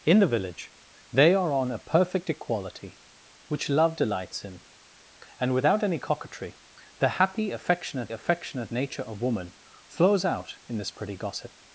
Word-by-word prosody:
In 175 +7 +7
the 200 - +7
village 95 - -4 0.4
they 145 +8 +8
are 185 -5 +2
on 130 -2 +1
a 120 - -4
perfect 180 - +1
equality, 115 -11 -5 0.5
which 150 - -3
love 160 +3 +4
delights 100 - -2
in, 95 -3 -13 0.8
and 130 0 +1
without 150 +11 +3
any 180 -6 +1
coquetry - - -5 0.4
the - - +4
happy, 195 +3 +1
affectionate 140 -10 -2
affectionate 125 0 -3
nature 130 +2 -3
of 110 -4 -11
woman 110 -8 -2 0.3
flows 190 +2 +3
out - - -2
in 120 - -5
this 105 - -4
pretty 100 -1 -8
gossip. - - -8
135 Hz, 155 wpm, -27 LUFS, 110-175 Hz, 0.8 s, they